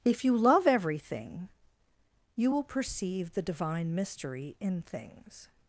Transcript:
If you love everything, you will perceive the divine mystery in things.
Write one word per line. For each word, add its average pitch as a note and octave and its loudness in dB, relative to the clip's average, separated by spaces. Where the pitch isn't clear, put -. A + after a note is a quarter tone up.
If A#3+ 2
you B3+ 6
love B3+ 6
everything, E3 0
you A#3+ 2
will C#4+ 2
perceive F#3+ -4
the F#3+ -2
divine E3 -2
mystery C#3+ -6
in F#3 -2
things. - -14